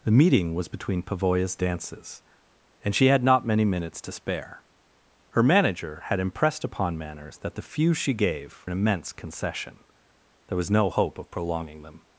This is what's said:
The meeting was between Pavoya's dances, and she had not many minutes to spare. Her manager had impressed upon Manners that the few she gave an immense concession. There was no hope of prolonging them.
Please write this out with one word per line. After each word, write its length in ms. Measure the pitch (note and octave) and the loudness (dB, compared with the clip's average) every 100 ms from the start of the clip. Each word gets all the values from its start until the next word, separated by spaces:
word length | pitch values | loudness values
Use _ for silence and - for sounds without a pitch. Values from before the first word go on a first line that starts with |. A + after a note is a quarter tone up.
The 80 | - | 6
meeting 440 | A2+ F3 B2 E2+ | 6 6 4 2
was 120 | E2 F2 | -2 -4
between 360 | - - F#2 | -6 -2 -2
Pavoya's 520 | - F#2 F#2 F2+ F#2 | -2 -2 2 2 0
dances, 680 | - F2+ F2 - - - - _ _ _ _ _ _ | -2 -2 -2 -8 -14 -16 -20 _ _ _ _ _ _
and 120 | G#2 | -4
she 120 | G2 C3 | 4 4
had 160 | C3+ | 6
not 220 | B2 B2+ | 4 4
many 200 | A#2 A2 | 4 2
minutes 360 | G#2+ F2+ E2+ - | 2 0 -4 -8
to 100 | - | -12
spare. 540 | - - E2+ C#2 - _ _ _ _ _ _ _ | -10 -6 -6 -8 -18 _ _ _ _ _ _ _
Her 140 | A#2 | 2
manager 580 | B2 F#3+ D3 F2 D#2+ D#2 | 4 4 2 -2 -8 -10
had 140 | - F#2+ | -2 0
impressed 440 | F#2 - D#3 - | 0 0 0 0
upon 340 | - - F2+ D#2+ | -8 -2 -2 -2
Manners 400 | D#2 D2+ D2 - | -8 -10 -14 -10
that 160 | G2 | -8
the 60 | - | -8
few 320 | - - D#3+ | -8 0 2
she 200 | D#3+ - | 2 -2
gave 540 | A2 G2 D2+ C#2+ - | 0 0 0 -10 -14
an 80 | - | -6
immense 380 | F2+ G#2+ F#2 - | 0 2 0 -4
concession. 680 | - E2 - F2 - - - _ _ _ _ _ _ _ | -12 -14 -6 -6 -6 -12 -16 _ _ _ _ _ _ _
There 100 | F#2 | -4
was 140 | E2+ | 2
no 180 | G#2+ G2 | 2 2
hope 320 | - F2 - | 0 -2 -2
of 120 | D#2+ | -10
prolonging 520 | - E2+ E2 D#2+ D2+ | -6 -4 -4 -6 -12
them. 200 | D2+ D#2+ _ | -18 -20 _